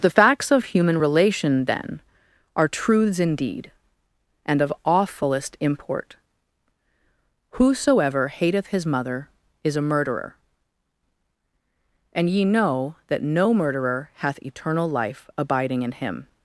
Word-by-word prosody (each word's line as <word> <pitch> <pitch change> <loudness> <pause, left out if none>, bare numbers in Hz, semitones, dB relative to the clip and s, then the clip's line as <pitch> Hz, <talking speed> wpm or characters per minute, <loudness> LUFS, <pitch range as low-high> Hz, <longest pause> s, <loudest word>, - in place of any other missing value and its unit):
The 185 - +6
facts 215 - +6
of 270 -4 +5
human 170 -5 +2
relation, 155 -3 +3
then, - - -4 0.5
are 160 -1 +3
truths 220 +4 +2
indeed, 155 -6 -2 0.7
and 145 -1 +2
of 145 +1 0
awfullest 150 -6 0
import. 150 - -4 1.4
'Whosoever 250 - +3
hateth 175 +6 -1
his 190 -4 -3
mother 130 -1 -3 0.4
is 155 -1 0
a 150 - 0
murderer; 145 -3 -2 1.8
and 170 0 0
ye 195 +2 +2
know 185 -9 +1
that - - -2
no 175 +10 +2
murderer 135 - -1
hath 140 -1 -4
eternal 160 +5 -3
life 115 -8 -4
abiding 130 -3 -1
in 120 0 -5
him!' - - -8
155 Hz, 115 wpm, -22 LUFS, 135-190 Hz, 1.8 s, The